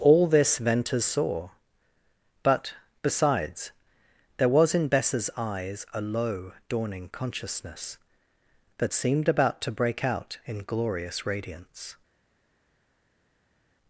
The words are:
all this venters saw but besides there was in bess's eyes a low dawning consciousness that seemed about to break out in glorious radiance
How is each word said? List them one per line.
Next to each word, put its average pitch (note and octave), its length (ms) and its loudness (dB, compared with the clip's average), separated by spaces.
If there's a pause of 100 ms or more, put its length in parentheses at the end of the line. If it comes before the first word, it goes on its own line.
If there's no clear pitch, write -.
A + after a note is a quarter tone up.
all D#3+ 240 8
this D#3 320 4
venters A#2 480 0
saw F2+ 460 -2 (960)
but C3 280 2 (300)
besides C3 720 0 (640)
there B2+ 120 4
was D#3 240 6
in E3 140 2
bess's B2+ 500 0
eyes G2+ 560 -6
a A2 80 -4
low G#2 520 -4 (160)
dawning G#2 400 -4
consciousness - 880 -10 (760)
that - 180 -2
seemed C#3+ 340 0
about D3 360 2
to B2 80 -4
break A#2+ 340 -2
out A#2 400 -4
in G#2 200 -8
glorious G2 600 -4
radiance F#2+ 720 -8 (1900)